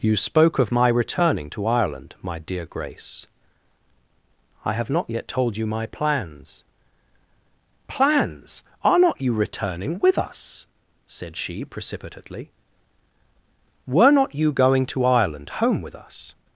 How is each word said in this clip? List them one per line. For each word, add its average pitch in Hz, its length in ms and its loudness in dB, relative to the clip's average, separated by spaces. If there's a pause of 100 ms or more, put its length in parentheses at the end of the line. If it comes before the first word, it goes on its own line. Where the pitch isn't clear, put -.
'You 107 120 4
spoke 156 420 4
of 120 140 2
my 123 160 4
returning 120 640 0
to 104 160 -4
Ireland, 82 560 -2
my 85 160 -4
dear 87 260 -6
Grace. - 640 -10 (1400)
I 104 80 0
have 117 160 -2
not 156 180 0
yet 113 200 -6
told 120 300 -2
you 113 100 -2
my 110 180 -2
plans.' 110 800 -4 (1200)
'Plans! 254 760 0 (200)
are 320 140 4
not 349 240 4
you 131 100 2
returning 104 680 -2
with 370 180 4
us?' - 480 -6 (420)
said 85 300 -10
she, 90 260 -6
precipitately; - 840 -10 (1400)
'were 170 240 6
not 285 240 4
you 151 180 2
going 131 360 4
to 127 180 -2
Ireland 90 440 2
home 220 340 0
with 78 100 -10
us?' - 400 -16 (220)